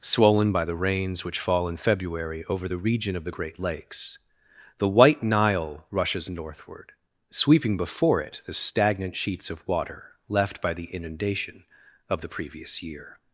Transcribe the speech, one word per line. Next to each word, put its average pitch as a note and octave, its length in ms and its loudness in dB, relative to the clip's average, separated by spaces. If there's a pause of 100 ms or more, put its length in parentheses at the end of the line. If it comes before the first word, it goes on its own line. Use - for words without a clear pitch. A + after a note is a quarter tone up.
Swollen G#2+ 480 6
by F2 140 0
the E2+ 100 -2
rains F#2+ 480 -2
which F2 160 -6
fall F2+ 280 0
in E2+ 100 -4
February E2 720 -2
over F#2 180 -4
the F2+ 120 -4
region G#2 400 -2
of D#2+ 80 -8
the F2 100 -8
Great D#2+ 240 -8
Lakes, - 580 -4 (600)
the G2+ 100 2
White A#2+ 340 8
Nile G2+ 680 0
rushes F#2 380 -2
northward, E2+ 640 -12 (360)
sweeping C#3 460 4
before F2+ 460 2
it - 240 -12
the - 80 -8
stagnant G2 640 0
sheets - 320 -4
of E2 180 -8
water D#2+ 440 -4 (180)
left G2+ 320 0
by F2 120 0
the E2+ 120 -6
inundation E2+ 800 -6 (440)
of F2 120 -2
the E2+ 80 -10
previous D#2 520 -8
year. D#2 380 -12 (140)